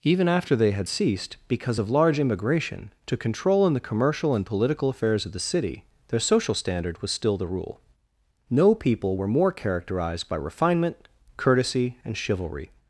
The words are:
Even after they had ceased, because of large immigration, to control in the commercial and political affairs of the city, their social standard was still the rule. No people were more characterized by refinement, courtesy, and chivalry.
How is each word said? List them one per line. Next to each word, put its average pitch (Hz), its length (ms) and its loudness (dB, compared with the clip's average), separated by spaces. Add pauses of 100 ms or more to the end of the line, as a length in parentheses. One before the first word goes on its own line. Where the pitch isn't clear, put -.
Even 175 240 4
after 175 280 2
they 110 160 4
had 98 180 -2
ceased, - 480 -2 (140)
because 120 320 -2
of 101 100 -4
large 147 300 2
immigration, 107 720 -2 (140)
to 123 100 -2
control 190 480 2
in 165 80 4
the 127 60 0
commercial 139 560 0
and 98 100 0
political 131 440 0
affairs 110 360 0
of - 60 -8
the 90 80 -10
city, - 460 -4 (240)
their 117 100 0
social 220 340 2
standard 87 480 -4
was 101 80 -6
still 104 260 0
the 92 120 -6
rule. 87 320 -6 (680)
No 185 280 6
people 101 420 0
were 95 120 -2
more 165 260 2
characterized 87 760 -4
by 90 80 -4
refinement, 165 720 -2 (300)
courtesy, 123 680 0
and 113 140 -8
chivalry. 87 540 -6 (180)